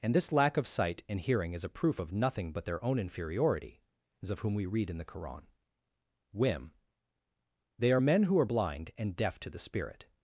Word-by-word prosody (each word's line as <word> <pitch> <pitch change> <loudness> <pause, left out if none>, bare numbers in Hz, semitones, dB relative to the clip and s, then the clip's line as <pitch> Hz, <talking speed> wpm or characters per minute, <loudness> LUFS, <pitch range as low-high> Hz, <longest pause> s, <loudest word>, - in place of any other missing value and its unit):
And 115 +2 +1
this 175 -1 +5
lack 145 0 +5
of 145 -6 +2
sight 85 0 +1
and 100 -2 -4
hearing 95 -5 0
is 85 +1 -6
a 95 - -5
proof 160 - 0
of 90 -1 -6
nothing 105 -6 -1
but - - -7
their 85 -1 -4
own 130 +1 +1
inferiority; 90 -6 -2 0.4
as - - -7
of - - -4
whom 110 -2 -1
we 100 -2 -2
read 105 0 -1
in 85 - -6
the 85 - -8
Quran," - - -12 0.9
whim 80 - 0 1.1
They 120 +2 +4
are 130 - +6
men 150 +11 +6
who 195 -1 +4
are - - +6
blind 85 -10 -2
and 105 -5 -4
deaf - - -2
to - - -7
the - - -12
Spirit." - - -4
105 Hz, 210 wpm, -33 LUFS, 85-130 Hz, 1.1 s, are